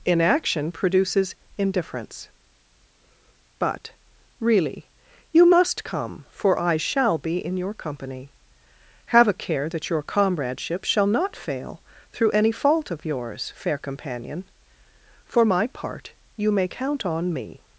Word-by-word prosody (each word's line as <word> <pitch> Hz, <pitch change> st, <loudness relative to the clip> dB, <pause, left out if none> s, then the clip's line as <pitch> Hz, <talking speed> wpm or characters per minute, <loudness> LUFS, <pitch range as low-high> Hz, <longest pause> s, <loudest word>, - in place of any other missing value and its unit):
Inaction 170 Hz, -, +2 dB
produces 190 Hz, +1 st, +1 dB, 0.2 s
indifference. 195 Hz, -4 st, -4 dB, 1.3 s
But, -, -, -3 dB, 0.5 s
really, 225 Hz, -8 st, +1 dB, 0.4 s
you 340 Hz, +2 st, +9 dB
must 355 Hz, +1 st, +5 dB
come, -, -, -6 dB
for 195 Hz, -2 st, +1 dB
I 170 Hz, -2 st, +2 dB
shall 230 Hz, -, +2 dB
be 165 Hz, +2 st, -3 dB
in 180 Hz, -, -4 dB
your 185 Hz, +2 st, -3 dB
company. 140 Hz, -7 st, -9 dB, 0.7 s
Have 235 Hz, 0 st, +8 dB
a 205 Hz, -, +3 dB
care 150 Hz, -5 st, -3 dB
that 165 Hz, -2 st, -5 dB
your 160 Hz, -3 st, 0 dB
comradeship 170 Hz, -2 st, -1 dB
shall 200 Hz, -2 st, +3 dB
not 345 Hz, -, +1 dB
fail -, -, -7 dB, 0.3 s
through 225 Hz, -2 st, +2 dB
any 215 Hz, +1 st, +4 dB
fault 295 Hz, +7 st, +1 dB
of 165 Hz, -3 st, -7 dB
yours, 125 Hz, -8 st, -5 dB
fair 150 Hz, -, -2 dB
companion; 140 Hz, +4 st, -8 dB, 0.8 s
for 235 Hz, -2 st, +4 dB
my 200 Hz, +1 st, +3 dB
part, 265 Hz, -, -10 dB, 0.2 s
you 215 Hz, -1 st, +1 dB
may 195 Hz, -3 st, +2 dB
count 270 Hz, +6 st, -4 dB
on 170 Hz, +1 st, -1 dB
me. -, -, -8 dB
185 Hz, 130 wpm, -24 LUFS, 160-220 Hz, 1.3 s, you